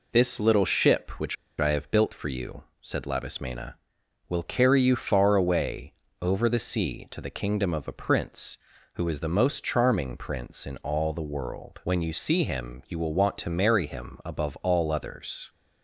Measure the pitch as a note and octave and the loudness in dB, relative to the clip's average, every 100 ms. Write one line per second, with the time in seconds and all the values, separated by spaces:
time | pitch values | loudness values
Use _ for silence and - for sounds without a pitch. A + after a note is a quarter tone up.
0 | _ A#2+ B2 - A2 G#2 F#2 - D3 - | _ 2 2 4 4 4 4 2 4 2
1 | - - D2+ - _ - D2+ D2 - G#2+ | 0 -8 -6 -6 _ -2 0 0 2 2
2 | G#2+ - D#2+ B1+ A1 G#1 - _ - D2+ | 2 -2 -6 -4 -6 -10 -18 _ -6 -4
3 | C#2 C2 C2 - B1+ B1 A1+ - _ _ | -2 -4 -2 -6 -6 -6 -10 -14 _ _
4 | _ _ _ F2 - - B2+ C3+ B2+ B2 | _ _ _ -4 -2 2 4 6 4 2
5 | - G2+ G2+ G2+ F2+ F2 C2+ A1 C2+ _ | 2 4 6 4 4 2 0 -6 -12 _
6 | _ _ F2+ G2 A#2 A2+ - A2+ E2 A1 | _ _ -2 2 2 2 2 2 0 -2
7 | F#2+ - - - G2+ G#2 F#2+ D#2+ - - | -12 -10 -10 -4 -2 0 0 -2 -4 -10
8 | - B2+ A#1 - - - _ - _ - | 0 0 0 -4 -4 -6 _ -20 _ -2
9 | E2+ D2+ D#2+ F2+ C3+ - - B2 B2 G2+ | -2 0 0 2 2 2 0 2 2 2
10 | C2+ A#1 - C2+ A#1+ - - C2+ C#2+ D2+ | -2 -8 -6 -6 -6 -8 -6 -6 -4 -2
11 | D#2+ D#2 D2+ C#2+ B1 G#1+ - - - F2+ | -2 -2 -4 -4 -6 -8 -12 -8 -2 0
12 | E2 - - F3+ A#2 C2 A#1+ B1 _ E2 | 0 0 2 2 0 -4 -6 -12 _ -4
13 | D#2+ D#2+ G2 - - E2+ G#2 A2 D2+ C2 | 0 2 2 0 -4 0 2 2 0 -8
14 | B1 C2 F2 D2+ D2+ - F#2 F2 D#2+ D2+ | -12 -12 -10 -4 -4 -2 0 2 2 -2
15 | A1+ G1+ - - - _ _ _ | -4 -10 -8 -8 -10 _ _ _